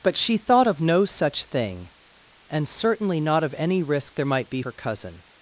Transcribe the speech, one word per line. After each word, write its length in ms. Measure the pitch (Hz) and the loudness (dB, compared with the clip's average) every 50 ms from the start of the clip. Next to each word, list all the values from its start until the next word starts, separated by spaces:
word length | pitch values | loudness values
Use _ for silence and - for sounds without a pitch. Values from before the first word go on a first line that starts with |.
| - | 2
But 140 | 185 - | 0 0
she 200 | - - - 226 | 2 0 0 0
thought 300 | 208 - - 247 247 254 | 0 4 4 6 6 6
of 140 | 233 175 139 | 4 2 2
no 240 | 160 165 165 180 202 | 2 4 4 4 2
such 400 | 190 - - 175 147 - - - | 0 0 -2 -2 -2 0 -4 -10
thing, 460 | - - 131 117 101 92 90 87 87 - - - - - - - - - - - - | -4 -2 -2 -2 -2 -6 -10 -12 -16 -18 -20 -20 -20 -20 -20 -20 -20 -20 -20 -12 -6
and 180 | 151 156 151 | -4 -4 -4
certainly 540 | - - - - 226 220 - 214 196 175 160 | -4 -6 -2 0 0 0 0 0 -2 0 0
not 220 | 151 156 156 156 156 | 0 2 2 2 2
of 100 | 143 143 | 0 -2
any 280 | - 156 170 185 185 165 | -2 0 0 0 0 0
risk 320 | 139 147 143 - - - | 0 0 -2 -2 -4 -4
there 100 | - 143 | -4 0
might 240 | 139 135 131 123 - | 0 0 0 0 -2
be 120 | 131 131 | -6 -6
her 120 | 127 127 | -6 -6
cousin. 520 | - - - 127 110 - - 92 85 85 - - - - | -10 -6 -6 -6 -6 -6 -8 -14 -16 -16 -20 -20 -20 -20